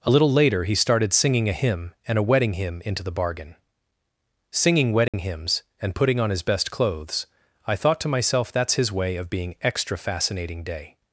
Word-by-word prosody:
A 120 - +2
little 145 +3 +6
later 135 -11 +4
he 105 +3 -1
started 110 -1 +3
singing 120 -7 +4
a - - +1
hymn 95 -10 -2
and 115 -2 0
a - - +2
wedding 120 -1 +3
hymn 85 -2 -6
into 95 -3 -4
the 95 - -6
bargain. 85 -1 -6 0.9
Singing 155 -9 +3
wedding 115 -3 +1
hymns, 85 -2 -2 0.2
and 100 -4 -4
putting 125 +3 +2
on 110 -2 0
his 90 -4 -2
best - - 0
clothes, 75 0 -2 0.4
I - - 0
thought 155 +1 +2
to 155 - -3
myself 125 -2 +1
that's 125 0 +2
his 125 -6 0
way 95 -1 -2
of 90 -1 -8
being 90 -3 -6
extra - - -1
fascinating 85 -3 -3
day. - - -11
105 Hz, 195 wpm, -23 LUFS, 90-125 Hz, 0.9 s, little